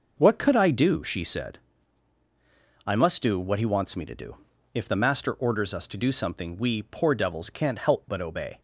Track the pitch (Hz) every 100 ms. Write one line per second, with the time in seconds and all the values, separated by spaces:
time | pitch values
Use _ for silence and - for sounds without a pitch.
0 | _ _ 165 220 - 254 190 123 165 85
1 | - 92 82 80 58 - _ _ _ _
2 | _ _ _ _ _ _ _ _ - 104
3 | 170 - 120 95 92 101 113 101 95 92
4 | 76 60 57 - _ _ _ 120 - 98
5 | 123 139 - - 120 107 98 101 - 101
6 | 123 131 90 87 85 87 123 110 104 -
7 | 165 117 95 80 - - 151 113 - 139
8 | - 95 85 82 67 -